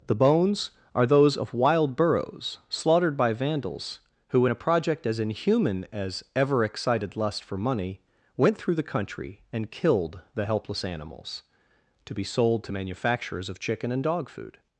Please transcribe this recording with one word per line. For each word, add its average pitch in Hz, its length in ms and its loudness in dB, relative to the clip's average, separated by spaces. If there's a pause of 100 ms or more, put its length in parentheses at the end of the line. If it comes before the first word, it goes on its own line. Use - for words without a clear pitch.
The 110 80 2
bones 160 560 2 (240)
are 123 100 4
those 143 320 6
of 127 160 -6
wild 139 420 2
burros - 600 -2 (120)
slaughtered 165 460 2
by 123 180 2
vandals 117 680 -4 (300)
who 127 160 4
in 127 80 4
a - 140 -4
project 165 400 0
as 113 140 0
inhuman 110 720 0
as 95 320 -6 (120)
ever 135 280 2
excited 107 540 -2
lust 107 260 -2
for - 140 -8
money, 98 420 -4 (380)
went 208 220 4
through 175 160 -2
the 156 160 -4
country 101 500 -6 (100)
and 110 200 -4
killed 90 500 0 (140)
the 107 100 -2
helpless 104 400 -2
animals, 80 600 -10 (600)
to - 100 -12
be 101 120 -4
sold 117 360 2
to 101 120 -8
manufacturers 95 760 -4
of 95 120 -12
chicken 117 320 -4
and 131 100 -2
dog 160 260 -4
food. 110 300 -14 (220)